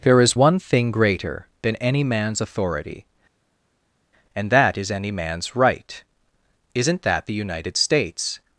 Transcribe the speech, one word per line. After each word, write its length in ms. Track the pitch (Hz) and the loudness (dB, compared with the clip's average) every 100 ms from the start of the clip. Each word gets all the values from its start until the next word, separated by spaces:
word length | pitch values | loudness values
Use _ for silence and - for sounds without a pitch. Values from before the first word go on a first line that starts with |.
There 200 | 135 127 | 6 6
is 140 | 120 | 6
one 260 | 120 143 185 | 4 4 2
thing 320 | - 127 120 | 0 0 0
greater 560 | 110 107 90 90 - - _ | 2 2 2 -4 -8 -14 _
than 140 | 113 110 | -4 -2
any 280 | 123 139 | -2 0
man's 340 | 139 110 107 107 | -2 -2 -4 -4
authority, 680 | 107 - 92 76 76 80 _ _ _ _ _ _ _ _ _ _ _ _ _ 101 | -6 -4 -4 -4 -8 -14 _ _ _ _ _ _ _ _ _ _ _ _ _ -8
and 140 | 104 | 2
that 260 | 127 120 101 | 4 4 0
is 140 | 98 | -6
any 200 | 98 104 | -4 -4
man's 460 | 98 82 85 - 123 | -6 -6 -6 -6 2
right. 480 | 127 87 - - _ _ _ _ _ _ _ | 2 2 -12 -20 _ _ _ _ _ _ _
Isn't 280 | 123 127 180 | -4 -2 -2
that 260 | 104 82 - | -2 -2 -4
the 80 | |
United 420 | 104 104 82 85 - | -6 -6 -6 -6 -4
States? 640 | - 151 90 - - - _ | 0 0 -2 -6 -10 -10 _